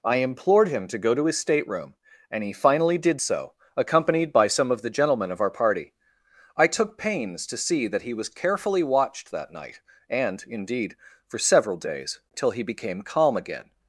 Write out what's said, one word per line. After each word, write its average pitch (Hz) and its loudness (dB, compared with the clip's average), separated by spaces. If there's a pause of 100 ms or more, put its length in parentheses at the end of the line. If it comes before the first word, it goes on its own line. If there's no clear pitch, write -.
I 120 2
implored 180 4
him 107 -4
to 113 -6
go 113 2
to 147 2
his 156 0
stateroom, 107 -2 (380)
and 107 -4
he 101 -6
finally 165 4
did 165 2
so, 71 -4 (240)
accompanied 160 2
by 107 6
some 127 0
of 110 -2
the 117 -4
gentlemen 120 0
of 90 -4
our 98 2
party. 98 0 (640)
I 160 4
took 208 -2
pains 123 -6
to 120 -8
see 143 -2
that 98 -2
he 120 -8
was 107 -6
carefully 190 -2
watched 135 0
that 78 -8
night, 73 -14 (260)
and, 110 -4
indeed, 107 -6 (320)
for 113 -10
several 110 2
days, 71 -10 (140)
till 127 -2
he 117 -6
became 101 -8
calm 147 2
again. 90 -8 (200)